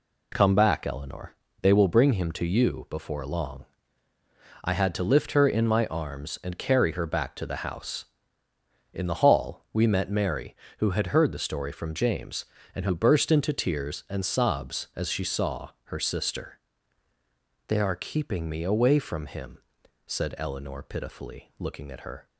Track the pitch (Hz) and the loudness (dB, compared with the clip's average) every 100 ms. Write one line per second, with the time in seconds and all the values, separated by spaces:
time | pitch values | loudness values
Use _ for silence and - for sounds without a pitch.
0 | _ _ _ - 98 98 107 78 80 69 | _ _ _ 4 6 6 4 2 -2 -6
1 | 69 55 - _ _ _ 95 101 95 113 | -8 -10 -14 _ _ _ 4 6 6 6
2 | 143 101 82 - 85 101 113 67 - 78 | 6 4 0 -2 0 2 2 0 -8 -8
3 | - 73 69 85 69 65 - _ _ _ | -6 -6 -4 -4 -4 -8 -16 _ _ _
4 | _ _ _ _ - - - 90 95 87 | _ _ _ _ -20 -8 -2 0 0 0
5 | 90 143 - 147 143 113 113 110 113 85 | 4 4 4 4 4 4 2 2 2 -2
6 | 76 69 73 - 90 87 - 131 90 82 | -4 -6 -8 -8 -8 -6 0 2 2 0
7 | 82 82 65 - 73 71 76 - - - | -2 -2 -4 -8 -6 -6 -6 -8 -10 -12
8 | - _ _ _ _ _ _ _ _ - | -12 _ _ _ _ _ _ _ _ -4
9 | 87 80 143 78 62 - _ 110 113 98 | -2 4 6 6 2 -10 _ 2 4 4
10 | - 104 101 69 64 _ - - 107 90 | 2 0 0 -2 -6 _ -20 -2 0 2
11 | 92 143 147 73 - 71 69 - 82 78 | 2 2 2 0 -6 -4 -6 -6 -6 0
12 | 120 80 52 - - _ - - 95 87 | 0 0 -6 -10 -12 _ -10 -4 -2 2
13 | 117 147 - 151 143 139 - 73 69 - | 4 4 4 2 2 -2 -2 -2 -4 -8
14 | _ 98 95 - 120 71 67 - - - | _ -4 -2 0 0 0 -6 -10 -10 -6
15 | 90 - 92 - 90 65 - _ _ 76 | -4 -4 -4 -2 -2 -2 -10 _ _ -6
16 | - 82 - - - - _ _ _ _ | -4 -4 -4 -6 -12 -18 _ _ _ _
17 | _ _ _ _ _ _ - 107 101 90 | _ _ _ _ _ _ -4 -2 0 -4
18 | - 156 143 90 80 78 85 107 123 147 | -4 -6 -2 -4 -2 -4 0 2 4 4
19 | - 80 76 - 65 69 _ _ _ _ | 0 -6 -6 -10 -12 -16 _ _ _ _
20 | - - 76 65 76 69 69 67 - - | -10 -4 -4 -4 -6 -6 -8 -10 -8 -8
21 | 67 - 60 60 - _ 80 - 71 67 | -8 -10 -12 -12 -18 _ -8 -6 -10 -10
22 | - 67 _ | -10 -12 _